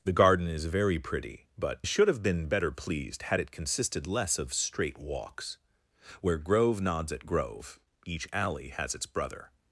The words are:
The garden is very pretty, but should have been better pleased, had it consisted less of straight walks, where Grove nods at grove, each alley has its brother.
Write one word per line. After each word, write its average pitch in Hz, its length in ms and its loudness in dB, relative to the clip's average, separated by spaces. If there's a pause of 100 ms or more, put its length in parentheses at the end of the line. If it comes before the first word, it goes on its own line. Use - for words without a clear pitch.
The 92 100 2
garden 95 340 8
is 78 180 -2
very 92 320 2
pretty, 65 500 -6 (100)
but 67 260 -4
should - 240 4
have 131 160 0
been 87 240 2
better 85 240 2
pleased, 73 520 -6
had - 180 0
it - 120 -6
consisted 78 540 -4
less 107 320 -2
of 67 160 -6
straight - 440 -4
walks, 67 600 -8 (640)
where 87 160 2
Grove 107 420 4
nods 82 320 0
at - 140 -8
grove, 60 520 -2 (280)
each 85 260 -6
alley 80 380 -2
has - 240 -6
its - 120 -8
brother. - 460 -6 (200)